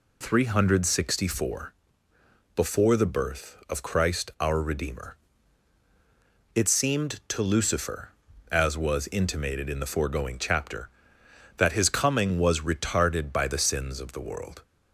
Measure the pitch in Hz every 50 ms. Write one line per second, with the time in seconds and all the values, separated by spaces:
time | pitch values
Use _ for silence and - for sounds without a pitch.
0 | _ _ _ _ - - - 143 131 117 101 104 101 92 98 92 90 - - -
1 | - - - - 98 87 - - - 60 - - - - _ _ _ _ _ _
2 | _ _ _ _ _ _ _ _ _ _ _ - 82 - - 104 104 113 117 107
3 | 107 85 69 69 65 65 69 - - - - - - - 90 - - - - 82
4 | 82 87 87 - - - - _ 76 78 78 80 78 78 78 69 71 65 58 -
5 | - - - _ _ _ _ _ _ _ _ _ _ _ _ _ _ _ _ _
6 | _ _ _ _ _ _ _ _ _ _ _ 117 110 - - - - 135 139 147
7 | 151 143 - - _ _ - - 107 95 101 113 - - - - - - - -
8 | - - _ _ _ _ - - - - - 82 80 78 76 80 80 76 73 73
9 | 71 - - 101 92 87 - 76 73 69 67 67 69 69 71 69 67 - - 82
10 | 76 69 69 76 69 64 62 64 - - 85 78 - - - 53 - - _ _
11 | _ _ _ _ _ - - - - - _ - - 82 - 107 95 - - -
12 | - 143 139 120 101 98 90 87 87 87 85 78 76 85 82 - - - - 87
13 | 87 85 82 82 76 71 - 71 69 67 69 69 - - 78 67 67 67 67 69
14 | 67 65 - 67 65 52 - - 50 - - - _ _ _ _ _ _